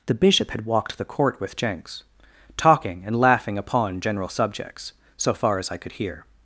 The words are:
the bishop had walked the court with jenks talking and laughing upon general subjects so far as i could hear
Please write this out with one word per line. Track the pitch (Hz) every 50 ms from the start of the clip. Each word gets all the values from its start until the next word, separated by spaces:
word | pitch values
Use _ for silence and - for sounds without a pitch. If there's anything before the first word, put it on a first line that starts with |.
| _
the | - 120
bishop | 113 180 196 185 - 107 -
had | - 110 107
walked | 110 113 110 - - -
the | - 101
court | - - - 143 131 - -
with | 98 - -
jenks | - 123 110 95 78 - - - - - _ _ _ - - _ _ - - -
talking | - - 165 156 139 - 98 87 90 92
and | 104 113 117
laughing | 127 127 123 113 - 117 104
upon | 101 98 - - 123 113 98 92 92
general | - 110 104 98 92 90
subjects | - - 117 104 104 - - - - - - - _ _ _ _ _
so | - - 127 110
far | - - 113 101 95
as | 95 -
i | 90
could | 87 - 90 -
hear | - 113 92 78 80 - _ _ _ _